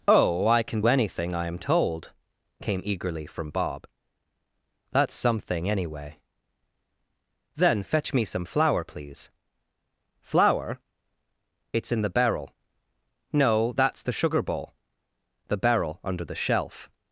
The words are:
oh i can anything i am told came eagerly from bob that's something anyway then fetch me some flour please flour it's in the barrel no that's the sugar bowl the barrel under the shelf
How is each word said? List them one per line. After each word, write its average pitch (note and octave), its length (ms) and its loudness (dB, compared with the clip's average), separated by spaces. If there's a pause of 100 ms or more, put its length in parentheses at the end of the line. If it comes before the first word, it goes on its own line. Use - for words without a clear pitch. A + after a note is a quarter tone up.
oh G#2 400 4
i A#2 160 4
can A2 220 -2
anything G#2 480 2
i E2+ 140 -2
am F2 100 -6
told G#2+ 560 -2 (480)
came F#2+ 220 -2
eagerly F2 420 -4
from D#2 260 -8
bob D2+ 360 -4 (1040)
that's C#3 240 0
something G2+ 540 -2
anyway D2+ 500 -4 (1400)
then C#3 280 2
fetch - 300 -2
me A#2 120 2
some F2+ 180 -2
flour A#2+ 400 0
please - 460 -12 (920)
flour B2+ 600 0 (920)
it's A#2+ 200 -2
in A2+ 100 0
the G2 120 -2
barrel G2+ 380 0 (800)
no A#2+ 420 2
that's - 300 0
the B2 80 -2
sugar D3 300 0
bowl E2+ 320 -4 (760)
the G#2 100 -2
barrel F#2+ 460 0
under F2+ 220 -2
the E2 100 -8
shelf - 540 -4 (220)